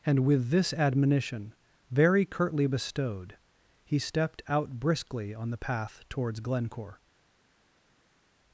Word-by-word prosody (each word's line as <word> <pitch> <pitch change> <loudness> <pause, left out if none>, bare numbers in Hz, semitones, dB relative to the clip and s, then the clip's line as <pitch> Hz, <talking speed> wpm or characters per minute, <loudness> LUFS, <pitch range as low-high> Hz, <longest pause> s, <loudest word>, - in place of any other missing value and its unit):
And 140 -4 +3
with 135 -4 +4
this 180 +3 +3
admonition, 140 -7 +1 0.4
very 170 +9 +6
curtly 165 -5 0
bestowed, 115 -7 -3 0.5
he 145 -1 0
stepped 160 +3 -2
out 145 -1 0
briskly 125 -7 -2
on 115 +1 -6
the 120 - -5
path 110 -1 -6
towards 115 -5 -4
Glencore. 115 -3 -5
130 Hz, 115 wpm, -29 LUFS, 115-150 Hz, 0.5 s, very